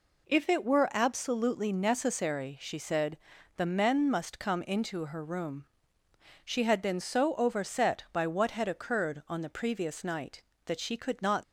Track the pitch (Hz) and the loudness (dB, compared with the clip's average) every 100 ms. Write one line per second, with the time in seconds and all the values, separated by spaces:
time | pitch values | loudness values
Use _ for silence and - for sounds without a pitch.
0 | _ _ - 302 294 349 208 285 277 208 | _ _ 0 2 4 0 4 4 4 4
1 | 247 - - 233 233 202 208 185 202 247 | 2 0 -2 0 0 0 -2 2 2 2
2 | 247 - 160 143 135 143 - 156 - 156 | 0 0 -2 -2 -4 -8 -10 -10 -2 0
3 | 151 156 - - - - 175 185 214 277 | 0 -4 -18 -20 -18 -4 0 2 4 4
4 | 285 196 - - 208 175 175 202 220 180 | 2 2 -2 -6 -2 -2 0 -2 -2 -4
5 | 156 160 156 180 160 143 143 _ _ _ | -6 -6 -6 -4 -4 -8 -12 _ _ _
6 | _ _ - - - - 226 208 196 180 | _ _ -20 -20 -6 0 4 4 2 -2
7 | - 247 302 285 240 214 185 - 208 - | 0 2 2 4 2 2 -4 2 2 2
8 | - 175 165 170 226 220 208 170 - 233 | -4 -2 0 0 0 0 -2 -4 -2 0
9 | 160 147 - 165 160 - 233 214 165 - | 0 -4 -8 -6 -6 -4 -4 -2 -4 -4
10 | 185 165 131 - _ _ - 165 - 233 | -6 -4 -6 -14 _ _ -6 -6 -4 -4
11 | - - 196 202 - | -4 -2 0 0 0